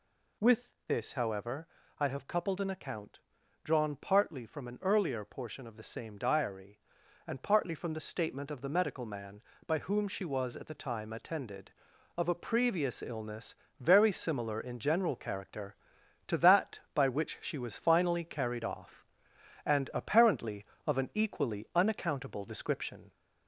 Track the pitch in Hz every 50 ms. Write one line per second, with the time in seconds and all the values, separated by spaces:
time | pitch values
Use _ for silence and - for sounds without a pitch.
0 | _ _ _ _ _ _ _ _ 202 240 240 - - - _ _ _ - 147 120
1 | - - - 139 120 113 107 104 101 117 127 151 165 _ _ _ _ _ _ _
2 | 147 135 131 139 - - - 175 - 202 190 180 196 190 95 _ - 135 120 107
3 | 104 - - - _ _ _ _ _ _ _ _ _ 147 160 156 151 151 147 -
4 | - - 185 202 202 - 160 131 117 107 - 151 127 120 123 - - 190 208 214
5 | 196 156 123 110 101 _ - - 123 110 - - 127 117 107 110 110 - - 139
6 | 117 110 104 98 123 123 143 156 135 104 98 95 95 98 104 _ _ _ _ _
7 | _ _ _ _ _ - 147 135 - - 202 214 - 185 165 - - 165 156 156
8 | - - - - 170 - - 135 143 139 151 127 120 135 151 180 180 151 - -
9 | 123 110 104 101 98 98 98 107 _ - - - - - 160 151 - - 202 208
10 | 208 196 - - 190 156 139 131 131 123 117 - 131 - 151 - - 147 120 110
11 | 107 107 110 113 - - 170 156 131 101 101 98 95 - _ _ - _ _ _
12 | _ _ _ - 170 165 170 - - - 226 240 247 247 196 175 143 127 - -
13 | - - 120 110 110 107 107 110 - - - _ _ _ _ _ 123 147 180 202
14 | 220 220 185 - - 175 147 127 117 113 107 110 - 127 123 120 - 143 160 190
15 | 190 165 127 - - 120 104 98 95 _ - 107 101 98 - _ _ _ _ _
16 | _ _ _ _ _ - 170 147 139 175 196 202 - - - - - _ _ 156
17 | 139 135 120 139 - - - - - - - 139 123 117 - - - 170 160 170
18 | 180 175 170 170 170 - - 143 131 120 123 120 113 101 - - 90 - - -
19 | _ _ _ _ _ _ _ - - - - - - 175 147 143 135 - - 127
20 | - - - 220 240 226 156 117 123 113 104 101 - _ - _ _ - 135 131
21 | 131 - _ 214 220 208 - - 151 120 107 101 104 _ _ 175 190 214 214 -
22 | - 180 147 131 - 104 - 104 101 104 110 - - - 139 - - - - 101
23 | 95 98 _ _ _ _ _ _ _